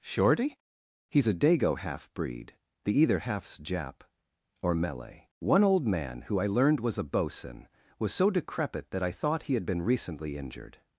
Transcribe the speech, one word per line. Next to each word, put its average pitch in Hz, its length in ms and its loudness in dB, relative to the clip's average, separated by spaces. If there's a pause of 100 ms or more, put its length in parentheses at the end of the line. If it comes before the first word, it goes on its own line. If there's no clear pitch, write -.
Shorty? 160 540 2 (540)
He's - 180 4
a 104 60 4
dago 107 440 4
half 76 360 -8
breed. 60 420 -6 (300)
The 104 140 2
either 117 200 4
half's 104 400 -6
Jap 76 420 -6 (600)
or 87 140 0
Malay." 64 520 -4 (120)
One 143 240 4
old 190 240 2
man, 69 360 -2
who 101 160 -2
I 101 80 0
learned 131 320 2
was 110 180 -2
a 101 60 -2
bosun, 73 640 -4 (300)
was 107 160 -2
so 196 180 2
decrepit 151 600 -4
that 92 140 -2
I 90 80 0
thought 151 320 -2
he 139 100 -2
had 98 120 0
been 87 160 0
recently 78 540 -2
injured. 62 440 -10 (200)